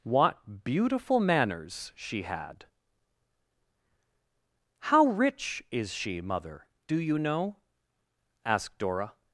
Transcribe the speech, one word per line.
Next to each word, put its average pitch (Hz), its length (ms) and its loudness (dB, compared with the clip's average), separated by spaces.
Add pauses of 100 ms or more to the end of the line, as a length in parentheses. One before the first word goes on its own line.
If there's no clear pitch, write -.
"What 117 600 2
beautiful 240 560 0
manners 120 760 0
she - 280 -8
had!" 80 420 -8 (2250)
"How 302 260 6
rich 254 680 0
is 113 220 -4
she, 90 280 -6
mother? 85 460 -6 (200)
Do 160 120 0
you 151 180 0
know?" 160 400 -2 (880)
asked 107 320 0
Dora. 98 360 -2 (200)